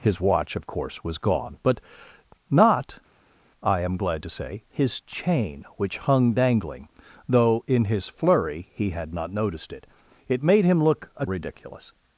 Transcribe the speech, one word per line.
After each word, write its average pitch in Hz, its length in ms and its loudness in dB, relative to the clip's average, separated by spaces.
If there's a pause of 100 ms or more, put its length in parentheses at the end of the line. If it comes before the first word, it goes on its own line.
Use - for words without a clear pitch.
His 95 180 2
watch, 90 360 0
of 87 100 -6
course, - 380 -8
was 82 160 -6
gone, 82 420 -2
but 127 180 0 (720)
not, 160 480 2 (640)
I 95 200 0
am 90 160 -2
glad 87 260 -2
to 85 60 -10
say, 78 380 -10
his - 340 -2
chain, 107 640 -4 (140)
which 98 200 -4
hung 127 360 4
dangling, 98 540 0 (400)
though 117 400 4
in 120 180 2
his 101 220 -2
flurry 90 680 0
he 101 160 -2
had 80 240 -6
not 85 180 -6
noticed 101 400 -6
it. 69 140 -14 (420)
It 127 140 -2
made 185 240 4
him 175 180 4
look - 320 0
a 143 100 -4
ridiculous. - 680 -8 (260)